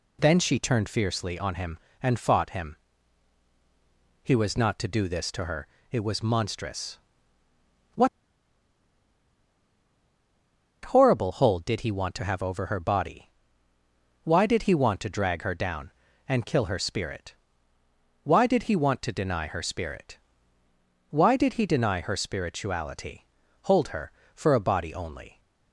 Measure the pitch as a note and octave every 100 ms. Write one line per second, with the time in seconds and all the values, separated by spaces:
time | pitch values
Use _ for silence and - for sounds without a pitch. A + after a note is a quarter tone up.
0 | _ - D3+ F3+ - A#2+ - A#2+ G2 -
1 | F#2+ - F#2 F2 G2 F2+ F2 D#2+ _ _
2 | C3 A#2+ - G#2 E2 F#2 D#2+ - _ _
3 | _ _ _ _ _ _ _ _ _ _
4 | _ _ - B2+ G#2 - A2 - G2+ A2
5 | F#2 E2+ - - E2+ D#2 - _ _ B2
6 | G#2 G#2 A2 A#2 G2+ - C2+ - - -
7 | _ _ _ _ _ _ _ _ _ -
8 | B3 _ _ _ _ _ _ _ _ _
9 | _ _ _ _ _ _ _ _ _ _
10 | _ _ _ _ _ _ _ _ - B3+
11 | C4 C#3+ F#2+ - B2+ F2 - A2+ A2+ G2
12 | F#2 - F#2 F#2+ F#2 F2+ F#2 G2+ E2 G2
13 | E2+ - _ _ _ _ _ _ _ _
14 | _ _ - E3 G#3 A#3 - E3 B2 F#2+
15 | G2+ G2+ F#2+ F2 G2 F2 F#2+ D#2 C#2+ _
16 | _ _ - C3 - D3 F#2+ F#2 - -
17 | D#2+ - - _ _ _ _ _ _ _
18 | _ _ C#3 E3+ B3 B3 - G3 C#3 B2+
19 | - G#2+ F#2+ E2+ D#2 F2+ - - E2 C2
20 | - - _ _ _ _ _ _ _ _
21 | _ D3 F#3+ B3+ C4+ - G#3 C#3+ A2+ F#2
22 | - G2 - G2+ F2 - G#2 F2 D2+ C2
23 | - - _ _ _ _ - F#3+ B2+ D#2+
24 | C#2 _ _ - D#3+ B2+ G2 F#2 E2 E2+
25 | E2 C2+ - _ _ _ _